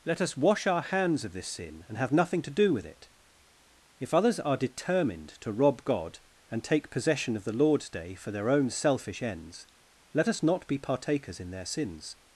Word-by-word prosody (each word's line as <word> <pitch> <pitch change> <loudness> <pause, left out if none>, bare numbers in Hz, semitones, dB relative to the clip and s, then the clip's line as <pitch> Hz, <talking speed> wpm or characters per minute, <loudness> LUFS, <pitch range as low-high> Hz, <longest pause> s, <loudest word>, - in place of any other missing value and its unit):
Let 165 +2 -1
us 170 -2 0
wash 200 +10 +4
our 180 -3 +3
hands 180 -8 +1
of 105 -6 -9
this 95 -1 -8
sin, 80 -1 -9
and 110 - -11
have 130 +1 -1
nothing 175 +3 +3
to 150 - -9
do 205 +8 +5
with - - -3
it. - - -18 0.9
If - - -8
others 240 -2 +5
are 140 -2 0
determined 130 - -1
to 115 - -5
rob 140 +6 +3
God, - - -2 0.3
and 115 0 -4
take 155 -2 +1
possession 135 -7 0
of 105 - -13
the 115 - -3
Lord's 145 +4 +3
day 85 +3 -9
for 95 +3 -10
their 105 +3 -3
own 140 -2 +4
selfish 130 +1 0
ends, 80 +1 -8 0.5
let 155 +4 +3
us 225 -7 0
not 175 +4 +2
be 140 - -1
partakers 140 +1 -3
in 90 -1 -11
their 95 -1 -10
sins. 90 - -6
135 Hz, 205 wpm, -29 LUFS, 105-160 Hz, 0.9 s, do